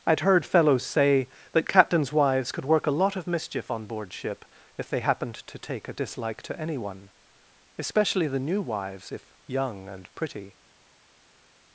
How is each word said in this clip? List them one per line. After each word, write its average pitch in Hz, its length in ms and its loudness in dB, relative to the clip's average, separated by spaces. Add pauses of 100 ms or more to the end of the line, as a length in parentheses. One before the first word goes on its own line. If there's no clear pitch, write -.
I'd 160 160 2
heard 185 240 4
fellows 151 380 6
say 139 440 2 (260)
that 160 140 2
captains' 165 460 4
wives 135 380 2
could - 160 -8
work 156 220 4
a 151 40 2
lot 185 260 0
of 175 100 -6
mischief 156 460 -4
on 113 140 -4
board 104 280 -8
ship - 320 -8 (320)
if 131 120 -8
they 131 100 0
happened 120 360 0
to - 220 -16
take - 300 -8
a 131 60 -8
dislike 113 500 -6
to - 160 -8
anyone; 101 500 -6 (680)
especially 185 480 2
the 135 120 0
new 165 220 0
wives 98 500 -4
if 117 120 -8 (240)
young 117 420 -4
and 95 240 -14
pretty. 101 440 -8 (1160)